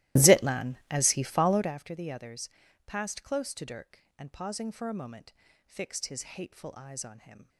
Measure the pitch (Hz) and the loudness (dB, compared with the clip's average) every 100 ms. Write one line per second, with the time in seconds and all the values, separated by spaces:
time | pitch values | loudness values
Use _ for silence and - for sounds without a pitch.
0 | _ - 147 190 139 123 123 127 _ 147 | _ 8 10 10 8 -2 -6 -10 _ 2
1 | 135 - 131 - 170 202 185 143 - 165 | 2 2 0 2 4 4 -2 -8 -12 -10
2 | 165 127 117 117 - _ _ _ - 208 | -8 -10 -12 -12 -14 _ _ _ -10 -8
3 | 208 - - 277 262 - 151 120 - - | -6 -10 -4 -4 -4 -10 -10 -12 -16 -20
4 | _ - 143 - 185 208 226 - 233 214 | _ -16 -16 -8 -8 -6 -8 -6 -8 -6
5 | 123 117 - _ _ _ _ - 185 - | -10 -14 -20 _ _ _ _ -10 -8 -8
6 | - 135 - - 185 - 156 - 135 135 | -8 -10 -12 -12 -12 -12 -14 -14 -14 -12
7 | 120 107 - 107 120 | -12 -16 -20 -20 -20